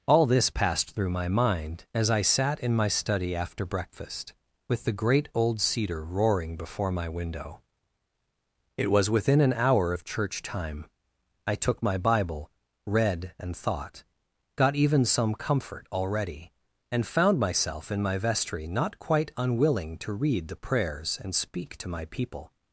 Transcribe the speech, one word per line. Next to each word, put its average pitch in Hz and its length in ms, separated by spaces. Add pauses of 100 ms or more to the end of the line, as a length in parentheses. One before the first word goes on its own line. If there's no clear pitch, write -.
All 151 180
this 123 240
passed - 460
through 95 160
my 87 160
mind 90 640
as 113 160
I 107 140
sat 139 360
in 120 160
my 110 120
study 90 480
after 87 300
breakfast, - 680 (340)
with 120 160
the 117 80
great 123 440
old 113 260
cedar 90 420
roaring 90 540
before 92 340
my 87 160
window. 80 540 (1160)
It 107 120
was 101 220
within 139 300
an 131 120
hour 110 400
of 90 140
church - 360
time. 78 440 (600)
I 104 100
took - 280
my 98 140
Bible, 90 520 (360)
read 98 520
and 90 200
thought, - 480 (500)
got 139 200
even 143 280
some 110 320
comfort - 560
already, 95 600 (360)
and 120 160
found 180 320
myself 85 540
in 101 100
my 98 160
vestry 98 500
not 120 320
quite 156 360
unwilling 117 640
to - 160
read 104 340
the 76 80
prayers 80 680
and 95 140
speak - 400
to - 140
my 82 160
people. - 480 (200)